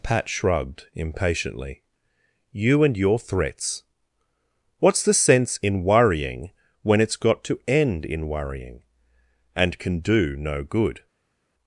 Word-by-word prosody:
Pat - - -2
shrugged 65 +1 -2
impatiently. 80 -5 -5 0.7
"You 130 +9 +3
and 140 -8 +3
your 95 +4 +2
threats! 95 -5 -4 1.0
What's 190 +2 +4
the 210 - +3
sense 125 - +5
in 100 -2 -2
worrying 85 - +2 0.3
when 105 +1 +3
it's 110 - +1
got - - 0
to - - -4
end 125 - +1
in 80 0 -6
worrying, 70 -5 -9 0.7
and 90 -1 +1
can 90 -3 -4
do 95 -5 +1
no 75 0 -6
good? 70 - -2
90 Hz, 125 wpm, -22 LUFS, 75-115 Hz, 1.0 s, sense